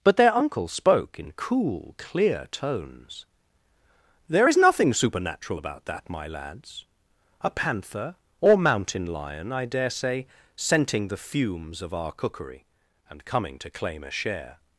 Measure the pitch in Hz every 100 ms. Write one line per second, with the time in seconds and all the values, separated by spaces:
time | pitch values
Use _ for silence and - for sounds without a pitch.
0 | 196 202 240 226 294 - 87 - - 147
1 | - - 73 - - 262 180 87 - -
2 | - 165 202 85 65 - 139 120 69 64
3 | 62 - - _ _ _ _ _ _ _
4 | _ _ _ 165 269 330 370 359 135 113
5 | 117 92 90 78 - 87 76 73 - 82
6 | - 80 76 76 71 104 - - _ _
7 | _ _ _ _ - - 160 110 - 107
8 | 131 185 _ _ 196 208 165 110 95 98
9 | 87 80 73 73 98 131 123 131 127 -
10 | 131 131 131 _ _ - - 160 139 113
11 | 98 98 - 143 120 85 80 80 87 87
12 | 80 - 123 - 69 65 _ _ _ _
13 | _ 76 - 127 87 67 - - 98 78
14 | 69 - 110 92 62 69 _